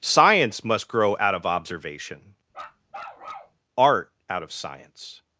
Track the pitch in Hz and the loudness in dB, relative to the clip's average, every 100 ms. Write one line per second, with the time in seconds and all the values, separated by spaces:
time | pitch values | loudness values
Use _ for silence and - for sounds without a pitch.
0 | - - 170 208 123 - 113 110 - 117 | 4 6 6 6 2 -2 -2 -2 0 0
1 | 104 101 101 92 87 90 82 85 73 76 | 2 2 0 0 -2 -2 -4 -12 -12 -12
2 | - 69 101 _ _ - - _ _ - | -14 -16 -20 _ _ -18 -18 _ _ -16
3 | - - - - - _ _ - 139 113 | -16 -16 -16 -16 -18 _ _ 2 4 2
4 | - _ - 92 80 - 76 67 65 - | -2 _ -8 -8 -8 -12 -14 -14 -20 -20
5 | - - _ | -20 -20 _